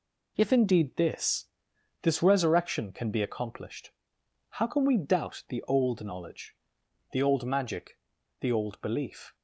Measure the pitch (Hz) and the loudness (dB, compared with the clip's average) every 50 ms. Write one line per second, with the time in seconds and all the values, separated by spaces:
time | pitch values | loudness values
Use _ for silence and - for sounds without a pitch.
0 | _ _ _ _ _ _ _ - 214 208 262 247 226 185 185 175 156 131 _ - | _ _ _ _ _ _ _ -2 2 4 6 4 6 6 6 4 4 2 _ 0
1 | 170 156 - - - - - - - _ _ _ _ _ _ _ _ _ _ _ | 0 0 0 -2 -4 -4 -4 -4 -8 _ _ _ _ _ _ _ _ _ _ _
2 | - 170 - - 170 185 202 190 170 160 160 175 170 - - - 110 98 92 - | -2 -2 0 4 4 4 6 6 4 4 4 2 2 0 -4 -4 -4 -6 -6 -4
3 | 120 110 104 110 104 - - - 123 113 - - - - - - - - _ _ | -4 -2 0 0 -2 -2 -2 -6 -6 -6 -6 -12 -14 -14 -14 -18 -18 -20 _ _
4 | _ _ _ _ _ _ _ _ _ _ - - 233 240 - 294 269 277 262 202 | _ _ _ _ _ _ _ _ _ _ -6 -6 -6 -2 0 0 2 2 2 0
5 | 147 - 185 165 117 92 - - - _ 127 113 - - 135 135 131 127 120 - | 2 0 0 0 0 -6 -10 -14 -10 _ -8 -8 -2 0 0 2 2 0 -2 -4
6 | 107 104 90 92 87 85 - - - - _ _ _ _ _ _ _ _ _ _ | -6 -8 -8 -8 -10 -12 -14 -16 -18 -18 _ _ _ _ _ _ _ _ _ _
7 | _ _ - 131 135 139 139 127 117 123 135 139 131 113 101 87 _ - - _ | _ _ -4 0 2 2 2 0 0 -2 -2 -4 -4 -4 -8 -8 _ -14 -20 _
8 | _ _ _ _ _ _ _ _ - 123 120 110 107 107 98 _ - 110 113 143 | _ _ _ _ _ _ _ _ -2 0 0 0 -2 -4 -8 _ -6 -4 -4 -4
9 | 131 110 - - - - _ _ | -4 -6 -10 -16 -20 -20 _ _